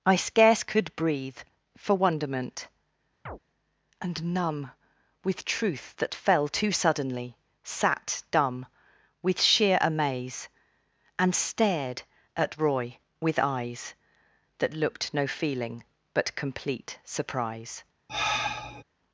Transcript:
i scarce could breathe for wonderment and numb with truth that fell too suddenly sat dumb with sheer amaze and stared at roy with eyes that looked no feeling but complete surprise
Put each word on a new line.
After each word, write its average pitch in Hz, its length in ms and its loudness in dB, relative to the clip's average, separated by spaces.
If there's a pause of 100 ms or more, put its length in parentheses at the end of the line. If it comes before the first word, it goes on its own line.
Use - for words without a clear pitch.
i 190 100 8
scarce 220 480 6
could 202 320 0
breathe 143 420 0 (400)
for - 180 2
wonderment 151 720 0 (1300)
and 170 340 -4
numb 151 380 -2 (520)
with 185 200 -2
truth - 540 -4
that - 160 -2
fell 151 340 2
too 208 240 -2
suddenly 131 640 0 (260)
sat - 720 -2
dumb 131 340 2 (560)
with 180 200 0
sheer 196 400 4
amaze 139 680 -2 (680)
and 185 180 4
stared 151 680 -2 (320)
at 151 220 -2
roy 131 400 0 (220)
with 160 180 0
eyes 123 560 -4 (680)
that - 140 0
looked - 400 -4
no 143 140 0
feeling 123 560 -4 (300)
but - 220 0
complete - 680 -6
surprise 113 800 -8 (1300)